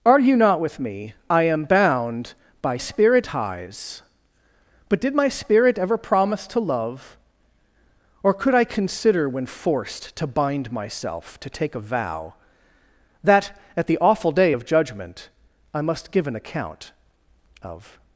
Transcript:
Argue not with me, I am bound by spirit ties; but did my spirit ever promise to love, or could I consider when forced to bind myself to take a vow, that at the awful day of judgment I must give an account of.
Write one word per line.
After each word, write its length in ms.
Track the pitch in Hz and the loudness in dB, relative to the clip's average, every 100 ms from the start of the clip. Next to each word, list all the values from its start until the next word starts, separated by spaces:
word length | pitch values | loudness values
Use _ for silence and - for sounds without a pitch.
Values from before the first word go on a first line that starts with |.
Argue 300 | 233 277 254 | 6 6 6
not 240 | 254 220 170 | 6 4 4
with 200 | 160 - | -2 -4
me, 340 | 123 98 107 - _ | -8 -6 -12 -16 _
I 140 | 165 | 2
am 220 | 165 156 | 2 0
bound 680 | 147 190 190 127 117 117 120 - _ _ | 2 4 4 2 -2 -6 -10 -16 _ _
by 160 | 143 123 | -4 -4
spirit 500 | - - 214 247 | -6 2 4 4
ties; 800 | - 139 104 90 90 107 - - _ _ _ _ _ _ _ _ _ | 0 -4 -4 -6 -12 -14 -14 -16 _ _ _ _ _ _ _ _ _
but 120 | 202 | -2
did 140 | 262 | 0
my 140 | 285 277 | 0 0
spirit 500 | - - 214 247 214 | -2 2 4 4 2
ever 180 | 190 220 | -2 -2
promise 500 | - 196 196 214 - | 2 2 2 -2 -4
to 120 | 247 | -4
love, 560 | 196 123 113 135 - - _ _ _ _ _ _ _ _ _ _ | -2 -2 -2 -8 -18 -20 _ _ _ _ _ _ _ _ _ _
or 120 | 196 | -2
could 200 | 196 269 | 0 2
I 100 | 247 | 2
consider 640 | 233 - 190 - 226 180 143 | 0 -2 -4 0 2 2 -2
when 180 | 131 127 | -4 -8
forced 680 | - 180 139 104 - - - | -4 -2 -2 -4 -12 -14 -8
to 100 | 156 | -4
bind 460 | 135 143 143 120 | -2 -2 -2 -4
myself 680 | 117 104 - 107 82 - - | -6 -8 -8 -8 -8 -12 -16
to 100 | 131 | -16
take 240 | - 151 | -6 -6
a 60 | 123 | -6
vow, 540 | 104 123 98 80 80 - _ _ _ _ _ _ _ _ | -6 -4 -4 -6 -10 -18 _ _ _ _ _ _ _ _
that 300 | 165 202 - - - - | 4 4 2 -18 -8 -4
at 100 | 170 | 0
the 120 | 160 | 4
awful 340 | 180 214 170 | 4 4 2
day 200 | 151 185 | 4 2
of 120 | 123 | 2
judgment 640 | 117 160 151 104 87 - - _ _ _ _ | 2 2 2 -6 -14 -16 -20 _ _ _ _
I 80 | 151 | -4
must 300 | 156 160 - | -2 -4 -2
give 140 | 196 147 | -2 -2
an 100 | 113 | -8
account 560 | - 160 92 78 - _ _ _ _ _ _ - | -8 -8 -8 -10 -20 _ _ _ _ _ _ -18
of. 360 | 95 85 - - _ | -14 -14 -18 -20 _